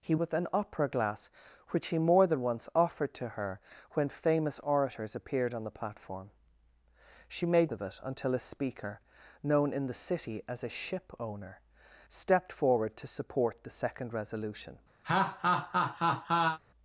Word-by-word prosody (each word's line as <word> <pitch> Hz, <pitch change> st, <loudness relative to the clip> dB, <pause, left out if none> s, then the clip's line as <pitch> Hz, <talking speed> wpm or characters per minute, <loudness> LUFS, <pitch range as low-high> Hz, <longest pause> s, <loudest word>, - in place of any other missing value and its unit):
He 160 Hz, -, +2 dB
with 170 Hz, 0 st, -2 dB
an 170 Hz, +2 st, 0 dB
opera 190 Hz, -7 st, +1 dB
glass, 105 Hz, -3 st, -1 dB, 0.4 s
which -, -, 0 dB
he 165 Hz, -, 0 dB
more 175 Hz, +4 st, +7 dB
than 160 Hz, -6 st, +1 dB
once 120 Hz, -2 st, -2 dB
offered 165 Hz, -4 st, +2 dB
to 125 Hz, -2 st, -5 dB
her 100 Hz, -1 st, -6 dB, 0.3 s
when 150 Hz, -2 st, +1 dB
famous 160 Hz, 0 st, +1 dB
orators 135 Hz, -7 st, 0 dB
appeared 125 Hz, -3 st, -2 dB
on 115 Hz, -2 st, -5 dB
the 110 Hz, -, -6 dB
platform. 105 Hz, -2 st, -10 dB, 1.0 s
She 175 Hz, -, -2 dB
made 170 Hz, -2 st, +5 dB
of -, -, -7 dB
it 95 Hz, -1 st, -7 dB
until 130 Hz, 0 st, -2 dB
a 125 Hz, -, +1 dB
speaker, 120 Hz, -7 st, -1 dB, 0.4 s
known 145 Hz, -1 st, +3 dB
in 140 Hz, 0 st, -2 dB
the 125 Hz, -, -5 dB
City 115 Hz, -, 0 dB
as 125 Hz, 0 st, -6 dB
a 120 Hz, -, -4 dB
ship 185 Hz, +8 st, -3 dB
owner, 100 Hz, -4 st, -9 dB, 0.5 s
stepped 185 Hz, -1 st, +3 dB
forward 125 Hz, -6 st, +2 dB
to -, -, -4 dB
support -, -, 0 dB
the -, -, -12 dB
second 120 Hz, -3 st, -2 dB
resolution. 110 Hz, -1 st, -6 dB
130 Hz, 150 wpm, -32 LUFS, 110-160 Hz, 1.0 s, more